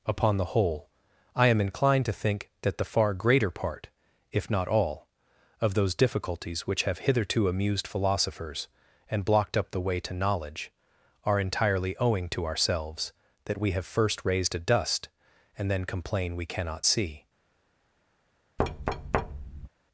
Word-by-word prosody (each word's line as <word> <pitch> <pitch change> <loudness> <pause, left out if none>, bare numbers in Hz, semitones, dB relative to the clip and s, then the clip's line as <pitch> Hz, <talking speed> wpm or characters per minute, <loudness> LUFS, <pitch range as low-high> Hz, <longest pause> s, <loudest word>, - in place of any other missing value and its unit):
Upon 105 0 +2
the 95 -2 -2
whole, 85 -10 +1 0.5
I 125 0 +7
am 115 -3 +5
inclined 135 +7 +3
to 110 - 0
think 105 0 -2
that - - -1
the - - 0
far 105 -2 +3
greater 110 +2 +4
part, - - -7 0.4
if - - -2
not 90 -1 0
all, 110 -4 +1 0.5
of 110 -4 +1
those 100 -3 +2
difficulties 90 -9 -1
which 100 -1 +1
have 95 -3 -2
hitherto 115 -5 +2
amused 100 +2 0
philosophers, 100 -1 -1 0.4
and 105 -3 -1
blocked 105 +1 +3
up 100 -4 0
the 95 - -3
way 90 -1 -1
to 90 - -7
knowledge, 90 -5 -2 0.5
are 105 -1 +3
entirely 95 -1 +1
owing 110 -8 +1
to 85 - -3
ourselves 80 0 0 0.3
that 105 -1 -4
we 105 -1 +1
have 95 -1 -3
first 110 +1 0
raised 95 -1 +1
a - - -3
dust 85 - +1 0.5
and 100 -1 -3
then 95 -2 0
complain 90 -1 -3
we 85 0 -6
cannot 80 -4 -2
see. 80 -9 +3
95 Hz, 145 wpm, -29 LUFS, 90-105 Hz, 0.5 s, I